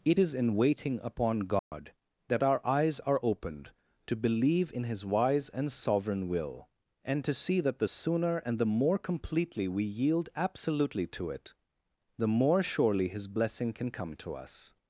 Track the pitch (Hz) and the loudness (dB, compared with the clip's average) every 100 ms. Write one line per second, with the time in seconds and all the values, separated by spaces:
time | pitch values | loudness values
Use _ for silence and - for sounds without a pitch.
0 | - 170 180 131 120 104 131 147 147 123 | 4 4 2 2 2 4 4 2 -2 -4
1 | 117 - 113 110 95 98 _ 73 73 _ | -6 -2 0 0 0 -2 _ -14 -14 _
2 | _ _ _ 120 135 135 120 139 160 143 | _ _ _ 2 2 2 2 2 2 0
3 | 139 139 120 104 87 76 69 _ _ _ | 0 0 2 -2 -4 -10 -14 _ _ _
4 | - 113 117 113 131 175 175 123 120 107 | -6 0 2 2 2 2 0 -4 -4 -4
5 | 98 104 123 143 139 123 143 - - 104 | 0 2 4 2 0 -4 -4 -4 0 2
6 | 101 98 90 87 73 64 - _ _ _ | 2 -2 0 -2 -2 -10 -18 _ _ _
7 | - 143 139 139 - 185 139 - 104 - | -4 -2 -2 -4 0 0 0 0 -2 -2
8 | - 170 170 170 120 113 110 110 139 190 | -2 0 0 -2 -2 0 2 2 2 2
9 | - 170 - 160 170 - 95 95 107 107 | -2 -6 -2 -2 -2 -2 -2 -2 -2 0
10 | 139 165 160 - 185 - - 147 143 107 | 0 0 -2 -4 -4 -4 -4 0 0 0
11 | 87 - 85 69 - _ _ _ _ _ | -4 -4 -6 -6 -12 _ _ _ _ _
12 | _ - 110 113 135 185 180 - 117 98 | _ -2 0 4 4 4 2 2 4 4
13 | 92 101 101 104 113 - 117 113 123 - | 0 -2 -4 -2 -2 0 -4 -4 -6 -4
14 | 85 76 87 69 65 - - _ | -8 -8 -8 -8 -10 -14 -16 _